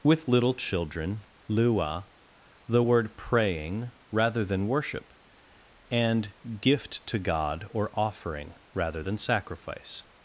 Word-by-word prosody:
With 160 +1 +5
little 125 +1 +5
children, 95 -2 -3 0.2
lua 105 -6 +2 0.6
the 120 +1 +5
word 120 -2 +4
"praying," 105 +1 0 0.2
rather 110 0 +3
than 95 +1 0
"worship," 140 +6 -2 0.8
and 115 -3 +2 0.3
"gift 135 +3 +2
to 115 - 0
God" 80 +1 -1
or 105 0 -2
"offering," 85 -9 -3 0.2
rather 80 -1 -2
than 95 +6 -3
"sacrifice." - - -2
105 Hz, 110 wpm, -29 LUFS, 90-120 Hz, 0.8 s, With